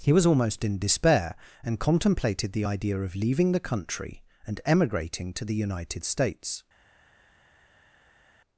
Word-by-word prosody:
He 145 Hz, -, +5 dB
was 185 Hz, +1 st, +6 dB
almost 125 Hz, -11 st, +3 dB
in 100 Hz, -3 st, -2 dB
despair, 100 Hz, -, +4 dB, 0.3 s
and 115 Hz, -2 st, -4 dB
contemplated 150 Hz, -, +1 dB
the 105 Hz, -, -1 dB
idea 100 Hz, -1 st, -2 dB
of 95 Hz, -1 st, -6 dB
leaving 135 Hz, -, +2 dB
the 180 Hz, -, +2 dB
country, 105 Hz, -, -6 dB, 0.2 s
and 105 Hz, -2 st, -7 dB
emigrating 90 Hz, -, +1 dB
to 90 Hz, -, -6 dB
the 110 Hz, 0 st, -3 dB
United 95 Hz, -6 st, -5 dB
States. -, -, -2 dB
110 Hz, 135 wpm, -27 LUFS, 95-150 Hz, 0.3 s, was